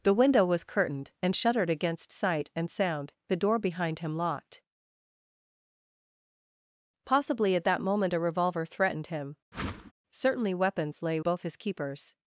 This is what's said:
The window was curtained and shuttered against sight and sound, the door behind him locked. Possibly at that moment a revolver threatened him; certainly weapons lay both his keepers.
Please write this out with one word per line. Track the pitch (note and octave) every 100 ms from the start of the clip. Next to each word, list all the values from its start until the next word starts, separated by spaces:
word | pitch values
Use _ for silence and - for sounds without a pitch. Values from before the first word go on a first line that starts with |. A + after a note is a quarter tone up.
The | G3
window | G3+ C4+ B3+
was | F3+ F3
curtained | - - F3 C#3 C3+ _
and | F3+
shuttered | F#3+ - A#3+ E3+
against | D#3+ E3+ E3 -
sight | - G3 D#3+ -
and | - E3
sound, | - F#3+ D3+ C#3 _ _
the |
door | F3 G3 A3+
behind | G3+ E3+ E3+ E3
him | E3 D#3
locked. | F3 C#3 _ - _ _ _ _ _ _ _ _ _ _ _ _ _ _ _ _ _ _ _ _ _ _ _ _
Possibly | - C4+ C#4+ B3+ G3+
at | F3+
that | F3+ F3+
moment | F#3+ G#3 F#3+
a | E3+
revolver | E3+ E3+ F3+ F3
threatened | E3 - F#3+ D#3 D3+
him; | D#3 C#3+ D3 _ - - - - _ _
certainly | - C4 B3+ G#3+
weapons | F3+ F#3 - D3+ -
lay | E3 D#3+
both | E3 F3
his | E3+ -
keepers. | G3+ F#3 C#3+ C#3 - _ _